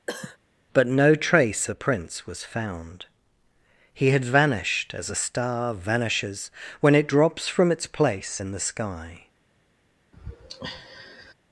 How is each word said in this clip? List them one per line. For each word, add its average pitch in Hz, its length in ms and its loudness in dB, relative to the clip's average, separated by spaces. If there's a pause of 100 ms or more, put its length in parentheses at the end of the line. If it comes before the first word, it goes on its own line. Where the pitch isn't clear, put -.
(720)
But 127 140 6
no 143 300 6
trace 143 500 2
the 107 80 -8
prince - 520 -4
was 87 160 -12
found. 90 600 -8 (920)
He 135 160 4
had 135 140 2
vanished 127 680 2
as - 160 -10
a 101 60 -8
star 120 580 -4
vanishes 107 800 -4 (300)
when 147 160 6
it 151 100 4
drops 151 400 2
from 175 240 2
its - 160 -2
place 104 560 -2
in 98 120 -6
the 95 80 -8
sky. 87 600 -8 (2250)